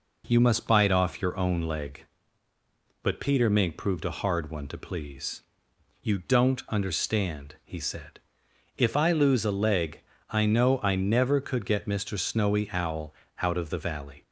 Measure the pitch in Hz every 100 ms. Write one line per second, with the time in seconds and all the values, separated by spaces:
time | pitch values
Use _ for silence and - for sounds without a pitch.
0 | _ _ - 120 120 110 - 107 104 92
1 | 90 - 92 95 92 87 82 78 73 69
2 | - _ _ _ _ _ _ _ _ _
3 | - - - 139 117 104 92 - 101 87
4 | 87 - 101 87 73 76 71 - - 90
5 | 73 67 - - _ _ _ _ _ _
6 | 113 98 - 123 127 131 - 107 95 -
7 | - 107 95 73 71 - _ 87 - 85
8 | 73 - _ _ _ _ _ - 117 143
9 | 165 160 143 127 107 98 107 95 80 -
10 | _ _ _ 110 107 113 127 131 101 95
11 | 95 117 127 143 - 123 - 104 - 101
12 | - 101 - 113 104 104 101 92 85 80
13 | 78 _ _ - 90 85 78 85 82 76
14 | 71 69 _